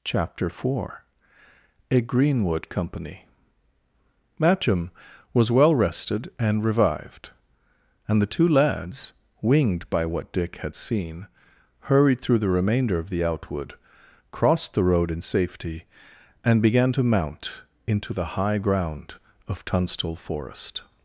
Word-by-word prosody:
CHAPTER 90 - -2
four 125 +4 -5 0.9
A 125 -1 +5
GREENWOOD 120 - +1
COMPANY - - -7 1.1
Matcham 120 - +2 0.4
was 120 -1 +3
well 145 +6 +7
rested 110 -1 -1
and 110 -1 +1
revived; 105 -9 0 0.8
and 105 0 +3
the 105 0 0
two 170 - +4
lads, 135 - +1 0.3
winged 115 - +3
by 80 -1 0
what 85 - -5
Dick 90 -2 -3
had - - -7
seen, 90 -3 -4 0.5
hurried 135 -2 +4
through 125 -2 +2
the 105 -2 0
remainder 100 +3 +2
of 85 +4 -7
the 85 -1 -1
outwood, 75 -4 -5 0.6
crossed - - +1
the - - +2
road 85 -2 +2
in 80 +1 -5
safety, 85 -2 -3 0.6
and 115 -2 +4
began 125 +3 +5
to 130 - +1
mount 95 -11 -1 0.2
into 105 -1 -2
the 85 -4 -4
high 105 +2 0
ground 95 -7 -2 0.3
of - - -7
Tunstall 90 -2 -1
Forest. 80 -3 -7
105 Hz, 125 wpm, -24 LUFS, 85-125 Hz, 1.1 s, well